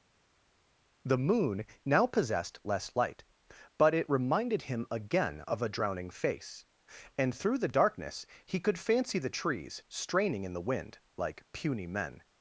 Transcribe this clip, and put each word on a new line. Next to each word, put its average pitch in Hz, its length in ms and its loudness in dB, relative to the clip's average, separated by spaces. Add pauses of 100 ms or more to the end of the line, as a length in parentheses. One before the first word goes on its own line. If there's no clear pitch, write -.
(1040)
The 127 120 4
moon 131 480 0 (180)
now 156 220 6
possessed 110 580 0
less 101 320 -2
light, 117 300 -2 (500)
but 156 180 6
it 165 160 0
reminded 151 520 2
him 117 280 -4
again 107 580 0
of 107 120 -2
a 117 80 0
drowning 95 420 -2
face, - 540 -4 (540)
and 131 160 2
through 240 240 0
the 226 80 0
darkness 131 580 2 (220)
he 185 140 -2
could 196 180 0
fancy 233 400 0
the 131 180 -2
trees 104 520 -4
straining 170 560 0
in 92 100 -4
the 87 60 -2
wind 90 400 -4 (180)
like 82 240 -4 (100)
puny 113 360 -2
men. 87 340 -4 (180)